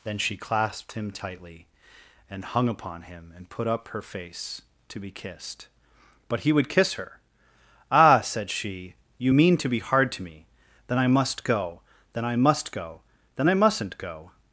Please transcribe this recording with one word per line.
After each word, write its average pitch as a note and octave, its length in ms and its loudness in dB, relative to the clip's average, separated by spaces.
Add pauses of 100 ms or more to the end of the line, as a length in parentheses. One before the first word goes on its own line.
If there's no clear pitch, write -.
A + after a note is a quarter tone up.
Then G#2+ 140 -6
she G2+ 200 -4
clasped - 560 -2
him G#2+ 180 -6
tightly, F2+ 560 -14 (640)
and F#2+ 140 -10
hung B2 260 0
upon F2 340 -10
him, E2+ 320 -18
and F2+ 140 -18
put A2+ 180 -6
up A2+ 220 -2
her G#2+ 120 -8
face - 600 -12 (280)
to - 100 -12
be G2 120 -12
kissed. - 560 -14 (640)
But A2+ 120 -2
he C#3+ 100 2
would D3 180 2
kiss F#3 240 2
her. - 260 -12 (720)
'Ah,' C#3 300 8
said G#2 280 -6
she; F#2 460 -8 (220)
'you B2+ 160 2
mean D#3+ 260 6
to - 120 -4
be A#2+ 100 0
hard C3 340 2
to F#2+ 100 -10
me. D#2+ 240 -14 (400)
Then B2 120 0
I B2+ 80 2
must C3 360 2
go; F#2 380 -2 (320)
then A#2 120 -4
I A#2+ 120 -2
must C#3+ 340 2
go; E2 300 -10 (360)
then C#3+ 120 2
I F#3+ 60 2
mustn't G3 440 0
go.' E2 340 -12 (200)